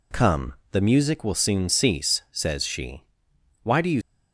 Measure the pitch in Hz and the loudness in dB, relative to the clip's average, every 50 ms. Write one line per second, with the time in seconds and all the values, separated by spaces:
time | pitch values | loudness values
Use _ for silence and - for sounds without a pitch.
0 | _ _ - - 123 101 80 71 65 57 - - _ _ - 98 98 107 123 143 | _ _ 0 2 4 4 4 2 -2 -8 -12 -16 _ _ -2 2 2 4 4 4
1 | 143 147 160 - - 107 90 - - 110 101 95 92 87 - - - 131 87 69 | 2 0 -4 -4 -4 -4 -2 0 0 0 0 0 0 0 0 2 2 2 0 0
2 | - - - - _ _ _ - - 82 76 69 - - - - 67 60 65 71 | -2 -2 -2 -2 _ _ _ -4 -4 -2 -2 -2 -4 -6 -6 -8 -8 -10 -12 -16
3 | _ _ _ _ _ _ _ _ _ _ _ _ _ 107 123 156 170 180 160 117 | _ _ _ _ _ _ _ _ _ _ _ _ _ 0 0 2 2 0 -2 -2
4 | - _ _ _ _ _ | -2 _ _ _ _ _